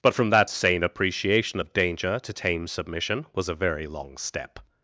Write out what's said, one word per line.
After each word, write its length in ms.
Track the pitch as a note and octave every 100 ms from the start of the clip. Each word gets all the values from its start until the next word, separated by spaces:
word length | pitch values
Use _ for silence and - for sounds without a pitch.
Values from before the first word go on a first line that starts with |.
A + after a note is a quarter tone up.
But 120 | B2+
from 160 | - A2
that 200 | G#2+ G2+
sane 360 | - F#2 F2
appreciation 760 | E2+ - F#2+ - G2 A2 - F#2+
of 160 | D#2
danger 460 | - F2+ E2+ F#2 A2
to 140 | -
tame 340 | G2+ F2+ E2+ E2+
submission 580 | - E2 E2 - A2+ D#3
was 140 | - F2+
a 80 |
very 320 | D#2+ F#2 D2+ D#2
long 300 | D2+ C#2 C2
step. 420 | - D2 C2 - - _